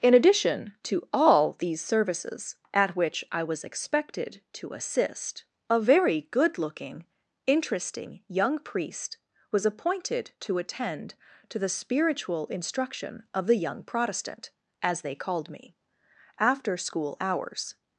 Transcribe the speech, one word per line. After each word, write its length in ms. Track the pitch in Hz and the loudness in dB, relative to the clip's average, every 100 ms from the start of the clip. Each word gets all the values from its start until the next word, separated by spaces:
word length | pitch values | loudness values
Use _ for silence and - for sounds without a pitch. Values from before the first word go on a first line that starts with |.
In 140 | 247 | 10
addition 580 | 247 320 403 170 139 131 - | 8 8 6 2 -2 -6 -12
to 240 | - 202 - | -4 -4 -2
all 420 | 233 311 170 151 - | 4 8 8 4 0
these 200 | 175 160 | -4 -4
services, 760 | - 220 208 170 - - - - _ | 0 0 0 -4 -8 -10 -12 -16 _
at 220 | 196 196 | 2 2
which 280 | 180 160 - - | 2 0 -2 -6
I 120 | 170 | -4
was 200 | 165 156 | -2 -4
expected 800 | - - - 294 302 - - - _ | -6 -10 -2 -2 -2 -6 -6 -8 _
to" 200 | - - | -12 -10
assist," 680 | - - 262 202 - - - _ _ _ | -10 -4 0 0 -4 -12 -12 _ _ _
a 100 | 233 | 2
very 480 | 214 320 349 156 143 | 6 6 6 0 0
good 260 | 165 - 170 | 2 2 2
looking, 480 | 156 - 139 - - _ _ _ | -4 -4 -12 -12 -18 _ _ _
interesting 760 | - 302 - 185 - - - - _ | 2 2 2 -4 -4 -10 -12 -14 _
young 300 | 185 220 302 | 0 0 0
priest 600 | - 196 156 - - - _ _ _ | -4 -4 -4 -8 -14 -14 _ _ _
was 140 | 208 208 | 0 0
appointed 680 | 208 339 381 - 139 - _ | 0 -2 -2 -2 -4 -6 _
to 180 | - 180 | -4 -4
attend 580 | 175 - 220 160 165 - - - _ | -4 -6 -6 -6 -10 -16 -20 -20 _
to 100 | 208 | -4
the 80 | 190 | -4
spiritual 760 | - - 262 330 - - 170 151 | -4 -2 0 2 0 -4 -4 -4
instruction 760 | 180 175 - 254 - - - _ | -6 -6 -4 -4 -6 -10 -12 _
of 120 | 190 185 | -4 2
the 120 | 233 | 2
young 260 | 160 - | 2 -6
Protestant, 680 | - 233 240 - - - - _ _ _ | -6 -4 -2 -4 -8 -12 -18 _ _ _
as 200 | 180 170 | -2 -2
they 140 | 143 139 | -6 -8
called 340 | - 180 170 | -4 -4 -6
me, 260 | 151 - _ _ _ _ _ - - | -14 -18 _ _ _ _ _ -20 0
after 400 | 226 269 220 180 | 2 2 -2 -4
school 400 | - 165 147 - | -4 -4 -4 -4
hours. 560 | 190 170 - - - - _ | -2 -2 -4 -10 -12 -14 _